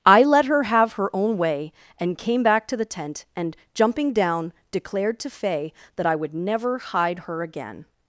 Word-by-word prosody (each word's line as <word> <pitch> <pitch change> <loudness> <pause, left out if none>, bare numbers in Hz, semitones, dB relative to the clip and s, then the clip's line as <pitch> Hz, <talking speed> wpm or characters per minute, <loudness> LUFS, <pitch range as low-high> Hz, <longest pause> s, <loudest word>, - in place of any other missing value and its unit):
I 195 +5 +11
let 290 +1 +6
her 290 +1 +3
have 225 -1 +4
her 195 -1 -3
own 210 +3 +1
way 155 -3 -1 0.3
and 175 0 -2
came 235 +7 0
back 220 -1 +4
to 255 - -3
the 225 - -1
tent, 150 -8 -9
and 165 -2 -5 0.2
jumping 250 +6 +2
down, 170 -6 0 0.2
declared 200 +3 -3
to 285 - -6
Faye 160 - -4 0.2
that 180 -2 -1
I 160 -1 +3
would 155 0 -6
never 225 +9 -2
hide 175 -6 -1
her 170 -2 -7
again. 165 -1 -10
195 Hz, 195 wpm, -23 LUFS, 170-230 Hz, 0.3 s, I